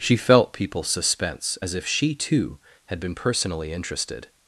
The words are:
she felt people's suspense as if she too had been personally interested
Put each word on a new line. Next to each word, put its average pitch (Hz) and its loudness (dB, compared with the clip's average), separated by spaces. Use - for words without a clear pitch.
she 120 4
felt - 6
people's 87 -4
suspense - -2
as 90 -4
if 90 -6
she 147 0
too 98 0
had 87 -6
been 90 -4
personally 82 -2
interested 78 -6